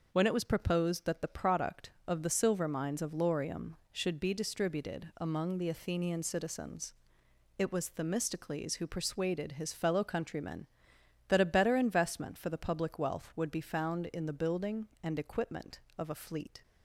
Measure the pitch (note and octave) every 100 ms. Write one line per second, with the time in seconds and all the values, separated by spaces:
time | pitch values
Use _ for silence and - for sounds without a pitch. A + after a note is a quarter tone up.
0 | _ F#3 G#3 A#3 - G#3 - E3+ E3 F3
1 | - E3 - - F#3 F3+ - - - -
2 | - E3+ E3 - A3+ G3 D#3+ C#3 C#3+ D3
3 | D#3 D#3 E3+ D#3 D3 - A#2 E3 _ -
4 | F3+ D#3 F#3 G3 G#3+ - F#3+ D3+ A2+ -
5 | D#3+ - E3 D#3 E3+ F#3 E3+ E3 - F3
6 | F3 E3 E3 E3+ E3 - - - - -
7 | _ _ _ _ _ - G3 F3+ - -
8 | D#3+ G#3 - F3 - D3 - - E3 F#3
9 | - - F#3 E3 D3 C#3+ D#3+ - E3 F3+
10 | G#3 E3+ D#3 D#3 F2+ E2 - _ - -
11 | _ _ - F#3+ F#3 F#3+ G#3 B3+ B3 F3+
12 | E3+ - - - E3 D#3+ - D#3+ D#3+ -
13 | C#3 - - - D#3+ D#3+ - D#3+ D#3+ E3+
14 | E3+ E3+ D#3 C#3+ E3 F3 G3+ A3 G#3+ _
15 | E3+ D#3 - - - - - - - -
16 | D#3+ D3+ - D#3+ D3 - _ _